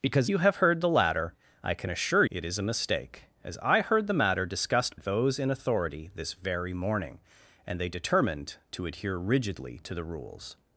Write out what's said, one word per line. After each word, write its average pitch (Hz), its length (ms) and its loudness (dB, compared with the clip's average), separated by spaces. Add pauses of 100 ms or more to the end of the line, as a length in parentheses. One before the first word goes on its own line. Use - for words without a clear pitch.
Because 123 280 4
you 196 100 4
have 185 180 4
heard 170 240 6
the 175 80 2
latter, 85 460 4 (280)
I 92 120 0
can - 160 -4
assure 165 400 2
it 82 160 -6
is 92 140 -4
a 101 40 -2
mistake, 98 600 -4 (200)
as - 160 -8
I 175 220 2
heard 220 260 2
the 208 60 -2
matter 95 320 2
discussed - 520 0
those 120 440 0
in 135 100 -2
authority 90 680 -2
this 80 180 -8
very 90 400 -4
morning; 90 460 -2 (460)
and 90 140 -6
they 90 100 0
determined 85 680 0 (160)
to 90 120 -6
adhere 92 320 -4
rigidly 92 680 -2
to 90 100 -8
the 85 80 -4
rules." 73 540 -10 (200)